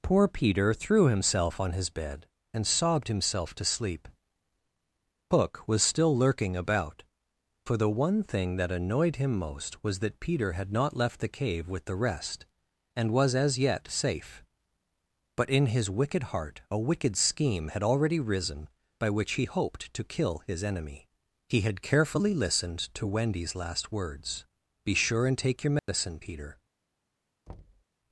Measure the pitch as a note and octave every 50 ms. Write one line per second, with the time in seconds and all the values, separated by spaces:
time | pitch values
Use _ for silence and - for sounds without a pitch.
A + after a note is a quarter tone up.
0 | - - F#3 G3 G3+ G3 - - - G#2+ F#2 G2 G2 G#2+ A2+ - - - G#3 A3
1 | F#3 C3+ A2 G2 F#2+ - - F#2+ E2+ E2+ - - G2 F#2 E2+ F#2+ F#2 - _ D#2+
2 | D#2+ D2 C#2+ D2 - _ _ _ _ _ - A2+ G#2 - - - E3 E3+ E3+ D3+
3 | - - A2 G2 - - - G2 E2 - - - G2+ - - - A#2 G2 E2+ D2
4 | _ - - _ _ _ _ _ _ _ _ _ _ _ _ _ _ _ _ _
5 | _ _ _ _ _ _ F3+ D3+ G2 - - - - - A2 G#2+ - - - -
6 | E3 E3 C#3+ A#2+ B2+ C3+ C3 - A2 F#2+ F#2 F2+ F2 G#2 G#2+ G2+ E2 D2+ - -
7 | - _ _ _ _ _ _ _ _ _ _ _ _ - A#2+ G#2+ G#2+ G#2+ G#2+ A2+
8 | C#3+ F3 G3+ G#3+ G3 - - G2 F#2 F2+ F2+ F#2 F2+ F2 F#2 F2 F2+ F#2 A2 C3+
9 | E3+ E3+ C#3+ B2 C3+ C#3 A#2+ F#2+ E2+ D2+ D2 D2 - - - - - G#2+ F#2+ F#2
10 | A2+ G#2 - _ - - F3 D3+ A2 F#2+ E2 F2+ G2 F#2 G2+ A2+ C3+ D3+ - B2+
11 | A#2+ A#2+ - - A2+ G#2+ - - C#3 A#2 E2+ E2 D#2+ F2 F#2+ F#2 - - F#2+ F#2
12 | A#2+ A#2+ - - - - - - - _ _ _ _ _ _ _ _ _ _ B2
13 | A#2 A2 A2 C3 C#3 C3 B2 C3 C#3 D3 B2+ A#2 C3+ C3+ G2+ - - - - -
14 | - C3+ F2+ - - - - - - _ _ _ _ _ _ _ _ _ _ _
15 | _ _ _ _ _ _ _ - A#2+ - C3+ C3+ C#3+ A#2+ G#2+ B2 A2 G2 F#2 G#2+
16 | C#3+ C#3+ - F3 B2 - - F2 D#2 - - - - _ G2+ G#2+ A2+ C3 E3+ -
17 | - B2+ F#2+ - - - - - D3+ C#3 G#2 E2+ D#2 D#2+ - G#2 G#2 G#2+ B2+ C#3
18 | D3+ D#3 E3+ E3 C3 G#2+ G2 F#2+ F2 - D2 D2 D2+ - _ _ _ _ _ _
19 | A2+ G#2+ G2+ G#2+ G#2 - - - B2+ - - F#3 C#3 - - - - - - -
20 | E3+ _ - - D#3+ G#2 D#2+ D2+ - - F#2 E2 G2+ G#2 G2 F2 D#2 D2 C#2+ C#2+
21 | - _ _ _ _ _ _ _ _ _ - A#2 F#2 A2 G2+ F#2 - - - D3
22 | D#3 - - G3+ G3+ G#3 G3+ D3+ G#2 E2 - - - F2 E2+ E2+ - - - -
23 | A2+ G2+ G2 A2 A#2 A2+ G2 F2+ F2 - - F#2 F2 E2+ E2 - - - A2 G#2
24 | F#2 D#2+ C#2+ C#2+ - - - - - _ _ _ _ _ _ _ _ G#2 F#2+ -
25 | - - A#2 A2+ B2 C3 C3 - - C3 B2+ - - D3 C#3+ D3 _ - F2+ -
26 | - F#2 E2 D2+ - - E2+ D2 C#2+ D2 - - _ _ _ _ _ _ _ _
27 | _ _ _ _ _ _ _ _ _ - - - - - _ _ _ _ _ _
28 | _ _